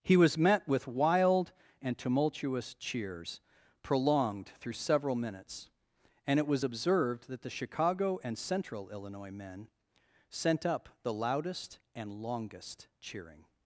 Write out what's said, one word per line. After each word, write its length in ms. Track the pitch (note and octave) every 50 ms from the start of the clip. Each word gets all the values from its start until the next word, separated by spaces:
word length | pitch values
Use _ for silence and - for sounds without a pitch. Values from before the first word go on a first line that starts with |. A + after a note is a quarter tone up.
He 160 | _ - F#3
was 200 | F3+ E3+ D#3 -
met 300 | D#3 D#3 F#3 G#3 F#3+ -
with 200 | - C3+ C3 -
wild 640 | C3+ A#2+ B2+ C#3+ D#3+ F3 F#3 F#3 F#3 F#3 F#3 F3 - _ _ _ _ _ _
and 160 | - C3 A#2+
tumultuous 760 | - - B2+ B2 C3+ D3+ D#3 - - - C#3 C3 B2 A2+ - -
cheers, 680 | _ - - - B2 G#2 F#2+ F2+ E2+ E2+ - - - _ _ _ _ _ _ _ _ -
prolonged 640 | - C#3+ C3 C3 C#3+ D3 C#3+ B2+ A2 G2+ G2+ F#2+
through 260 | - - - - B2 A#2
several 420 | - - - D#3 C#3+ C#3+ C#3 B2+
minutes; 540 | A#2+ A#2 A2+ G2 F#2+ G2 - - - - _ _ _ _ _ _ _ _ _ _ _ _
and 140 | - C#3 D3+
it 80 | D3+
was 180 | D3 D3 C3 C3+
observed 640 | B2+ A#2 A2+ - E3+ F#3+ F#3 C#3 A#2+ B2 A#2 -
that 140 | - C3 A#2+
the 80 | - B2+
Chicago 720 | - - C3+ - - - D#3+ F3 F#3 F#3 G3 G3 F#3 - -
and 140 | G#3 A3+
Central 520 | - - - F#3 G3 F#3 - - G#2 G2 F#2+
Illinois 420 | G#2+ G#2 G2 G2 G2 G2 G2+ G2
men 380 | G2 G2+ G2 F#2+ F#2 G2 A2 - _ _ _ _ _ _ _ _ _ _ _ _
sent 360 | - - - E3 D#3+ D#3 -
up 240 | E3+ D#3 - _ - _ _ _
the 100 | A#2+ G#2+
loudest 680 | G#2 A2+ A#2+ C3 C#3+ D#3 F3+ F3+ - - - - _ _ _ _
and 160 | A#2+ A2 G#2
longest 760 | G2+ G#2 A2 A#2 B2 A#2 A2 G2+ G2 F2+ - - - - - _ _ _
cheering. 460 | - - - G#2 E2+ E2 D#2 D2+ - _ _ _ _